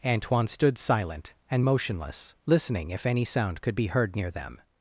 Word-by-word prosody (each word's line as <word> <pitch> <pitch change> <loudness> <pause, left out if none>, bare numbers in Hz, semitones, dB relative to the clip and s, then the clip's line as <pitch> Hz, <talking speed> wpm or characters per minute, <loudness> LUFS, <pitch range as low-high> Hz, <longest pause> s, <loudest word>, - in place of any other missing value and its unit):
Antoine 120 -1 +1
stood 135 +1 +2
silent 80 -9 -1
and 125 -1 +2
motionless, 110 - -1
listening 125 - +2
if 95 +7 -7
any 120 -1 +1
sound 105 - -1
could 120 - -2
be 120 -3 0
heard 115 -6 0
near 100 -4 -3
them. 85 - -11
115 Hz, 175 wpm, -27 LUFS, 95-125 Hz, -, stood